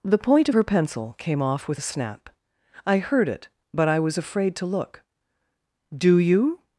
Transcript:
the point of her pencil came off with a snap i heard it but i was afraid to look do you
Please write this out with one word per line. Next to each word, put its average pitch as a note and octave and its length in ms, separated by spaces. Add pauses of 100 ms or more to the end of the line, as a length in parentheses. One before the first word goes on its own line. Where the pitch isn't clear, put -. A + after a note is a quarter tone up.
the G3 140
point C#4+ 320
of B3 60
her A3 120
pencil D3 540
came D3 240
off C3+ 260
with D3 120
a C#3+ 40
snap A2+ 480 (560)
i G3 120
heard G3 320
it - 180 (260)
but D#3+ 140
i D#3 120
was D#3+ 180
afraid F#3+ 400
to - 80
look F3+ 380 (920)
do F3+ 220
you F#3+ 420 (200)